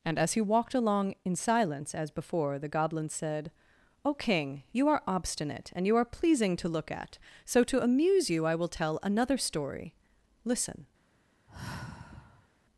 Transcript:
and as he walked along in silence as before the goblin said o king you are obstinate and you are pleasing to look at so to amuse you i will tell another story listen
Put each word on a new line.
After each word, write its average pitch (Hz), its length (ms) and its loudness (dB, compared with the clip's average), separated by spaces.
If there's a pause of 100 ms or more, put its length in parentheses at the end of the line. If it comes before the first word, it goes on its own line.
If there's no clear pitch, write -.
and 160 140 -2
as 160 160 2
he 226 80 2
walked 220 320 2
along 202 400 2 (120)
in 180 100 0
silence 165 580 0
as 156 180 -6
before 147 460 -2
the 147 120 -8
goblin 160 400 -2
said 151 420 -6 (540)
o 294 80 2
king 147 580 -2
you 262 160 2
are 302 180 2
obstinate 170 680 -4
and 180 100 0
you 214 120 4
are 240 80 4
pleasing 233 520 2
to 180 120 -4
look 160 220 -4
at - 280 -10 (260)
so 247 200 4
to - 180 0
amuse 302 480 4
you 160 160 0
i 165 100 2
will 170 140 -2
tell 156 320 -2
another 233 360 2
story - 560 -6 (500)
listen - 440 -4 (1900)